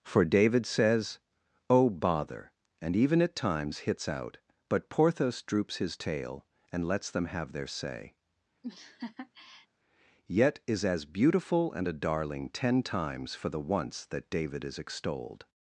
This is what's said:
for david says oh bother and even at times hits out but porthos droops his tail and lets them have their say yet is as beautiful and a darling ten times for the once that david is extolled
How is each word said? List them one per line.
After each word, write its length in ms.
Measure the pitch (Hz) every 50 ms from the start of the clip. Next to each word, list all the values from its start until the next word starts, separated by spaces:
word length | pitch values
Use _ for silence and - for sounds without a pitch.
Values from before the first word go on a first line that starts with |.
| _
for 220 | - - 107 87
david 400 | 78 110 98 104 113 117 127 107
says 540 | - - - 117 107 117 113 104 - - - _ _ _ _ _ _ _ _ _ _
oh 200 | 123 127 131 123
bother 600 | 95 76 104 90 82 78 71 - 60 52 50 - _ _ _ _ _ _
and 140 | 82 82 87
even 260 | 104 127 139 160 170
at 140 | 170 170 _
times 540 | - - 104 82 76 73 76 - - - 120
hits 200 | 98 - - -
out 300 | 76 67 62 57 - - _ _ _ _ _ _
but 200 | 110 92 - _
porthos 540 | - - 156 170 170 - 147 127 120 -
droops 340 | - - 107 104 101 - -
his 200 | - 101 85 -
tail 500 | _ - 92 80 71 62 62 67 71 _ _ _ _ _ _
and 160 | - 90 85
lets 240 | 82 95 104 - -
them 160 | - 101 90
have 260 | 82 78 87 80 -
their 140 | - 73 69
say 480 | 69 - - - 69 62 55 50 - _ _ _ _ _ _ _ _ _ _ - 240 - - - - - _ 247 220 - - 269 _ _ - - - - - _ _ _ _ _ _ _ _ _ _ _ _ _
yet 340 | - 87 101 123 147 - - _
is 180 | - 113 92 98
as 220 | 95 90 82 73
beautiful 680 | 73 78 92 123 156 165 185 - - 175 170 170 165
and 160 | - 87 92
a 40 | 87
darling 580 | 82 73 85 82 78 80 78 73 73 69 69 65
ten 320 | - - - 123 123 131
times 520 | 120 - - 95 82 71 67 65 65 - -
for 140 | - - 82
the 100 | 76 78
once 460 | 73 73 98 92 69 58 - - -
that 240 | _ - 71 - _
david 340 | - 82 80 73 69 69 62
is 140 | 69 67
extolled 680 | - - - - - - 92 76 65 60 - - - - _ _ _